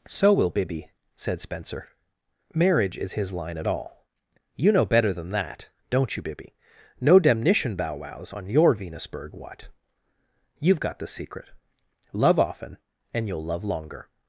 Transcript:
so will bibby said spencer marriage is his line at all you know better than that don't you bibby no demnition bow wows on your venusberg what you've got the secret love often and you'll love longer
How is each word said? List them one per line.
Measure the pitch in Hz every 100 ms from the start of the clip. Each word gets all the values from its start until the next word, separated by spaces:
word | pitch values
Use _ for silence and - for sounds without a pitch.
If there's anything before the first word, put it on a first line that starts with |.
| -
so | - 202
will | 185 92
bibby | 104 92 80 - _ _
said | - - 90
spencer | - 85 82 69 - _ _ _ _ _ _
marriage | 160 185 151 98 104
is | 95
his | - 95
line | 90 82 82
at | 101
all | 82 - - _ _ _ _ _
you | - 175
know | 202
better | 104 117 107
than | 87 85
that | 101 78 - - _ _
don't | 127 131 -
you |
bibby | 78 76 - _ _ _ _ _
no | 131 185
demnition | 156 113 131 202 127 92
bow | 80 73
wows | 73 - 90
on | 104 92
your | 123 165
venusberg | 104 92 78 - 76 73
what | - 69 - - - _ _ _ _ _ _ _ _
you've | 156 165
got | 82 -
the | 82
secret | - 80 - - - _ _ _ _ _
love | 101 139 175
often | 85 - 69 87 _ _ _
and | 120 110
you'll | 85
love | 80 85
longer | 104 85 78 71 - _